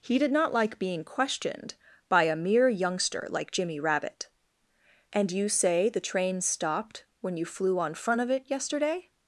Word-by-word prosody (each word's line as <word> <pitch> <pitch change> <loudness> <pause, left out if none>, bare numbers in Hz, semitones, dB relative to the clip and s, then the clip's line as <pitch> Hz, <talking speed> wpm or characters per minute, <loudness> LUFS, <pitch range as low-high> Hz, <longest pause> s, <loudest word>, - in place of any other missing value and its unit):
He 250 0 +1
did 290 0 +2
not 310 +2 +3
like 225 0 +1
being 180 -4 -3
questioned 260 +9 -3 0.3
by 180 -2 +7
a 160 -1 +2
mere 210 +10 +4
youngster 195 - 0
like - - -5
Jimmy 170 -5 -2
Rabbit. 150 -1 -2 0.8
"And 200 -3 +1
you 200 +2 0
say 185 -1 +4
the - - -3
train 185 -1 -1
stopped 180 +4 -1 0.2
when 185 -2 -5
you 165 - -3
flew 185 +1 -1
on 160 -2 -2
front 235 +6 0
of 245 +1 -1
it 265 0 0
yesterday?" 295 +5 -2
195 Hz, 175 wpm, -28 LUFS, 175-255 Hz, 0.8 s, by